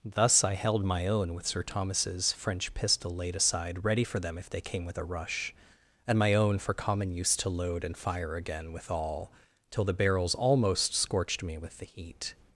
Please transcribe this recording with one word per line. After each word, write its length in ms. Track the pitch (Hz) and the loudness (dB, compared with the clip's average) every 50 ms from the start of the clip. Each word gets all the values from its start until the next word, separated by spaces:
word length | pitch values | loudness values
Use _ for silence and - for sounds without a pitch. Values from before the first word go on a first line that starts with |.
| - | -10
Thus 400 | 110 101 107 110 123 - - - | -2 4 4 6 8 8 6 6
I 120 | 95 98 | 4 0
held 280 | 92 - 110 107 110 98 | 0 2 2 2 2 2
my 220 | 95 90 87 87 | 2 2 2 2
own 300 | 95 110 107 95 85 85 | 2 2 2 2 0 -4
with 100 | 85 - | -6 -6
Sir 160 | - - 87 | -4 -4 -4
Thomas's 680 | 85 - - 104 95 98 95 - - 95 90 90 87 - | -4 -2 -4 -2 -2 0 0 0 -2 -2 -2 -2 -2 -2
French 420 | - - - 110 95 95 - - - | -2 0 -2 -2 -2 -2 -4 -6 -4
pistol 380 | - - 101 - - - 92 | -2 2 2 2 2 0 -6
laid 240 | 87 90 87 87 87 | -6 -4 -4 -4 0
aside 500 | 82 - - - 85 85 87 87 90 95 | 2 2 2 2 0 -4 -4 -6 -2 0
ready 180 | 107 107 117 120 | 2 2 2 2
for 160 | - - 101 | 0 -2 -4
them 200 | 85 85 82 87 | -4 -4 -6 -8
if 100 | - - | -10 -8
they 120 | - 92 | -8 -8
came 220 | - - - 95 85 | -6 -4 -6 -4 -6
with 140 | 87 - | -6 -6
a 60 | - 87 | -6 -6
rush, 500 | 87 90 85 82 - - - - - - - - - - _ _ _ _ _ _ | -4 -6 -6 -4 -6 -6 -6 -6 -8 -10 -14 -20 -20 -20 _ _ _ _ _ _
and 100 | - 117 | 2 4
my 160 | 107 104 104 101 | 4 6 6 6
own 240 | 104 107 104 101 | 6 6 4 4
for 160 | 98 - - 98 | 0 0 -2 -4
common 380 | - - - 104 101 101 95 | -2 0 0 0 0 0 -2
use 260 | 87 87 92 - - | -2 0 2 2 2
to 120 | - - 98 | 2 0 -2
load 340 | 87 87 90 90 87 85 87 | -2 0 -2 -2 -2 -2 -4
and 120 | 87 85 | -6 -8
fire 400 | - - 98 90 90 85 78 80 | -4 -4 -4 -2 -2 -4 -4 -6
again 380 | 85 82 - 78 78 80 80 82 | -6 -6 -6 -8 -8 -8 -10 -10
withal, 580 | 82 - - 90 80 78 78 76 73 - - - - - _ _ _ _ _ | -12 -6 -4 -4 -2 -2 -2 -4 -6 -8 -10 -16 -20 -20 _ _ _ _ _
till 160 | - - 101 | -2 0 0
the 80 | 98 90 | 0 2
barrels 400 | 92 101 95 95 92 90 87 - | 2 2 2 2 0 0 0 -2
almost 600 | - 120 127 139 131 113 98 90 - - - - | 0 4 4 4 6 4 2 2 2 0 0 0
scorched 480 | - - - - 95 87 - - - 95 | -2 0 0 0 -2 0 -2 -4 -4 -4
me 160 | 85 78 78 | -6 -6 -8
with 180 | 82 82 - | -10 -12 -12
the 80 | - - | -14 -16
heat. 480 | - - - 82 82 - - - - - - - _ _ | -14 -12 -14 -14 -14 -10 -10 -10 -10 -10 -12 -20 _ _